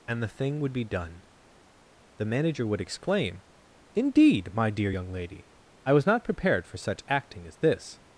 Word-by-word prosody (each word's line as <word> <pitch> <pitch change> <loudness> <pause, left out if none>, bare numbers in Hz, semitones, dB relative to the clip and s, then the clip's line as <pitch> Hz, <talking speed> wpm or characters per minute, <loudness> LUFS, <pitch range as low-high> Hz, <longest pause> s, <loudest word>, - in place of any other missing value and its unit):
and 115 0 -3
the 115 - -2
thing 135 +8 -4
would 140 -3 -2
be 125 -2 -2
done. 90 -3 -7 0.9
The 105 - -3
manager 130 +2 0
would 105 -1 -1
exclaim, 95 - -2 0.5
"Indeed, 280 - +6
my 115 0 +2
dear 105 -2 -1
young 95 -1 -5
lady, 90 -2 -10 0.4
I 135 - +3
was 145 -1 +6
not 230 +3 +4
prepared 190 -4 +1
for - - -13
such - - -5
acting 135 -11 -2
as 80 -2 -18
this. - - 0
115 Hz, 175 wpm, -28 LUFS, 95-145 Hz, 0.9 s, Indeed